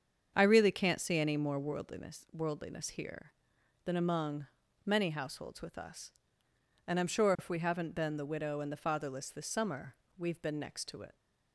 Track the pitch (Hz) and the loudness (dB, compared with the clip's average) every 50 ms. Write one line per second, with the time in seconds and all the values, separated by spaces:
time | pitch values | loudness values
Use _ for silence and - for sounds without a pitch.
0 | _ _ _ _ _ _ _ 185 202 202 220 226 214 196 - - 202 180 170 - | _ _ _ _ _ _ _ 6 8 10 10 10 8 8 4 4 2 2 2 2
1 | - - 180 156 151 151 147 147 147 147 143 139 139 147 147 - - - - - | 0 0 2 2 2 2 2 0 0 0 -2 -2 -2 -4 -4 -4 -6 -8 -10 -12
2 | - - 160 - - _ - 160 160 156 151 - - - - - - - - - | -10 -12 -14 -16 -18 _ -6 -4 -2 -2 -2 -4 -8 -10 -8 -8 -8 -8 -8 -8
3 | - - - - - - _ _ _ _ _ _ _ _ _ _ _ 180 175 175 | -8 -8 -10 -12 -16 -20 _ _ _ _ _ _ _ _ _ _ _ -2 0 2
4 | 175 175 170 165 156 151 147 147 147 - _ _ _ _ _ _ _ 202 202 214 | 2 2 2 2 0 -2 -4 -6 -8 -10 _ _ _ _ _ _ _ 2 2 2
5 | 202 170 156 151 135 127 - - - - - - - 160 - - 82 82 165 - | 2 2 -2 -4 -6 -6 -8 -10 -10 -12 -10 -10 -12 -10 -8 -10 -10 -10 -12 -14
6 | - - _ _ _ _ _ _ _ _ _ _ _ _ _ _ _ - 175 180 | -16 -16 _ _ _ _ _ _ _ _ _ _ _ _ _ _ _ -2 0 0
7 | 180 175 - - 214 202 185 - - - 180 165 170 170 175 180 170 156 170 170 | 0 0 4 4 6 6 4 2 0 -4 -2 0 0 0 0 0 -2 -4 -2 -2
8 | 160 151 151 147 143 143 156 151 151 151 147 147 147 147 147 - - 165 156 147 | -2 -2 -2 -4 -4 -4 -4 -2 -2 -2 -2 -2 -4 -4 -6 -4 -2 -2 0 0
9 | 147 139 131 131 - - - 151 147 - - 220 226 202 147 127 139 135 - _ | -2 -4 -6 -6 -10 -10 -10 -10 -8 -4 -2 0 0 0 -2 -6 -8 -14 -18 _
10 | _ _ _ 190 175 170 165 - - 156 151 147 139 - _ - - - - 98 | _ _ _ -4 -2 -2 -2 -2 -4 -4 -2 -2 -6 -6 _ -10 -10 -10 -10 -12
11 | 101 - _ _ _ _ _ _ _ _ | -14 -14 _ _ _ _ _ _ _ _